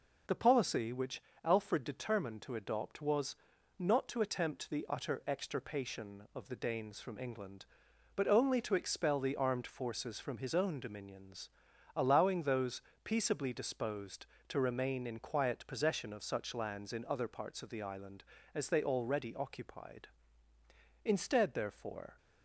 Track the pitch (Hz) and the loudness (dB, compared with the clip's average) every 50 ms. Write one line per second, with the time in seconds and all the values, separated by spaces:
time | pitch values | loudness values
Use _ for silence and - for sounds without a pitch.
0 | _ _ _ _ _ - 269 - - 240 262 247 185 - - 131 113 113 123 127 | _ _ _ _ _ -4 -4 6 8 8 8 8 6 4 0 0 0 -2 -2 -2
1 | 127 131 - - _ - _ - - 160 175 202 - - 175 147 123 151 139 - | -2 -4 -4 -12 _ -18 _ -6 4 4 4 4 6 2 0 0 0 -2 -8 -6
2 | - - 220 208 151 117 110 107 - - 120 110 101 - 113 107 - - _ - | -2 0 0 0 0 -2 -6 -8 -8 -6 -6 -4 -2 -2 -2 -2 -2 -4 _ -4
3 | 151 147 147 147 143 - - _ - _ _ _ _ _ _ - 180 175 214 269 | 0 0 2 2 0 -4 -8 _ -20 _ _ _ _ _ _ -4 2 4 4 4
4 | - - - 240 214 - - - 170 160 143 - - - - - - - - 131 | 2 0 -2 -2 0 0 2 0 0 0 0 -4 -8 -4 -4 -4 -2 -2 -4 -2
5 | - - 143 - - - 143 - - - - 135 - - - 143 127 - - - | 0 -2 -2 -2 0 -4 -2 -2 -4 -4 -4 -4 -4 -2 -4 -4 -4 -4 -6 -8
6 | 110 101 101 101 104 - _ 131 98 123 123 101 - 120 113 113 110 107 98 - | -8 -8 -10 -14 -14 -10 _ -12 -8 -8 -6 -2 -2 -2 -2 -2 -6 -8 -10 -10
7 | - - 110 - 131 123 113 107 101 95 98 98 - _ - _ _ _ _ _ | -10 -8 -6 -6 -6 -6 -6 -8 -8 -10 -10 -14 -16 _ -20 _ _ _ _ _
8 | _ _ - - 202 - 208 226 269 269 254 240 - - 208 180 - - - - | _ _ -2 0 4 8 8 8 8 6 2 2 2 2 0 0 2 -2 -2 2
9 | - 151 147 143 131 135 139 - 135 131 127 123 120 - - - 127 120 113 - | 2 2 4 4 2 0 2 2 2 2 2 0 -2 -6 -6 -4 -4 -2 -2 -4
10 | - 123 107 - - - 127 104 135 120 151 175 196 196 156 131 113 113 104 104 | -6 -6 -8 -6 -6 -6 -6 -4 -4 0 2 2 2 2 -2 -4 -6 -6 -8 -8
11 | 101 98 95 95 98 95 95 - - - _ _ _ _ _ - - - - 160 | -10 -12 -14 -14 -16 -16 -16 -16 -16 -16 _ _ _ _ _ -20 -20 -6 -2 0
12 | 135 127 139 151 180 196 190 175 147 143 131 131 131 123 - - _ - _ _ | 4 6 6 6 6 4 2 0 2 2 2 2 2 -2 -4 -8 _ -16 _ _
13 | _ - 220 226 - - - 139 139 131 117 - 117 - - _ 120 110 104 101 | _ -2 0 0 2 0 0 0 0 -4 -2 -4 -6 -8 -4 _ -2 -2 -2 -4
14 | 101 95 - - - _ - - _ _ - 147 131 127 120 120 131 135 135 127 | -6 -8 -12 -16 -16 _ -20 -20 _ _ 0 2 2 2 2 2 0 0 0 -2
15 | 123 104 110 113 - - - 147 135 123 117 - - - 131 110 143 156 151 - | -2 -4 -6 -6 -8 -2 0 2 2 2 2 -2 -6 -8 -2 2 2 2 2 0
16 | - 110 104 104 - - - 120 - - - 120 110 107 101 101 101 101 120 113 | -6 -6 -8 -8 -4 -2 -2 -2 -2 -4 -4 -2 -2 -2 -2 -4 -6 -6 -6 -6
17 | 120 - 147 123 123 110 - - 110 104 - - - 107 - 110 104 98 98 98 | -2 -2 -2 -2 -2 -4 -4 -6 -8 -8 -8 -10 -10 -8 -6 -6 -4 -6 -6 -8
18 | 98 98 98 98 - - - - - - - 151 135 - 160 151 135 143 131 127 | -10 -12 -14 -16 -18 -20 -20 -20 -20 -8 -6 -6 -2 2 2 2 4 2 0 0
19 | 120 117 139 147 143 117 - - 139 - - - 120 - - - - - 110 - | 0 0 -2 -2 -2 -6 -6 -6 -6 -6 -6 -12 -12 -12 -12 -14 -14 -14 -14 -16
20 | - - _ _ _ _ _ - _ _ - - _ - - - - - - _ | -18 -20 _ _ _ _ _ -20 _ _ -20 -20 _ -20 -20 -20 -20 -20 -20 _
21 | _ - 202 190 - - 302 247 214 151 - 123 107 104 - - - 202 - - | _ 2 2 2 2 2 4 4 4 4 2 -2 -2 -2 -4 -8 -10 -8 -8 -8
22 | - - - - _ _ _ _ | -10 -12 -16 -20 _ _ _ _